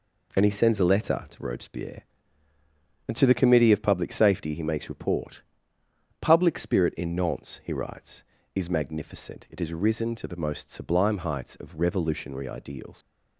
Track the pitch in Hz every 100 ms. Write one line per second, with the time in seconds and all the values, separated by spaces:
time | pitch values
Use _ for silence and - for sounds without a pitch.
0 | _ _ _ - 104 - 117 104 90 98
1 | - 64 - - 64 60 - 62 50 -
2 | _ _ _ _ _ _ _ _ _ _
3 | - 113 127 127 127 123 117 101 - 90
4 | 87 - 104 95 78 78 78 78 - 73
5 | - 82 - - _ _ _ _ _ _
6 | _ _ - 165 175 - - 107 87 -
7 | 85 85 90 67 - - - 71 50 -
8 | - - _ _ _ 98 87 87 76 78
9 | - - - - - - 80 82 104 110
10 | 113 117 78 85 78 76 - - 69 87
11 | 101 101 82 69 62 - 73 80 87 95
12 | 80 76 69 67 65 57 - 69 - -
13 | - _ _